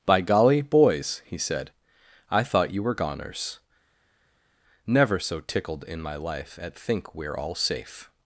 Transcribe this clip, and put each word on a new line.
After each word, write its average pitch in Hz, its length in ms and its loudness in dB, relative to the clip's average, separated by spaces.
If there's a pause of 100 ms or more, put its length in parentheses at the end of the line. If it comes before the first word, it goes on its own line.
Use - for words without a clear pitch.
"By 95 160 4
golly,' 113 400 4
boys," 139 640 2
he 87 120 -12
said, 69 340 -6 (580)
"I 107 140 2
thought 90 280 2
you 101 120 -4
were 117 120 -2
goners. - 640 -6 (1300)
Never 117 340 4
so 80 220 -6
tickled 80 420 -6
in 82 180 -10
my 76 140 -8
life 76 460 -8
at 85 140 -12
think - 380 -4
we're 76 220 -8
all 78 200 -6
safe." - 540 -6 (160)